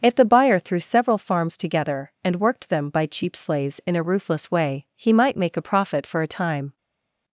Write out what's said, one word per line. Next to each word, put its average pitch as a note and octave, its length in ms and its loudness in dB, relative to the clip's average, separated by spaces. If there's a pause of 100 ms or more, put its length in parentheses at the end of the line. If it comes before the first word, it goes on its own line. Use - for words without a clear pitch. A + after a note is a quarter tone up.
If A#3+ 140 4
the B3 100 6
buyer A#3+ 320 4
threw F3 220 -4
several A3+ 400 0
farms E3+ 360 -2
together, D3+ 560 -4 (120)
and F3 140 -2
worked A3 340 -2
them D3 180 -2
by D#3 160 0
cheap - 300 -6
slaves C#3+ 500 -4
in F3 100 -2
a E3+ 60 0
ruthless F3 480 -2
way, C#3+ 460 -2
he - 180 2
might A#3+ 240 4
make F3 180 -2
a E3 60 -2
profit G3 460 -2
for E3 160 -2
a D#3 60 -2
time. D3 440 -4 (680)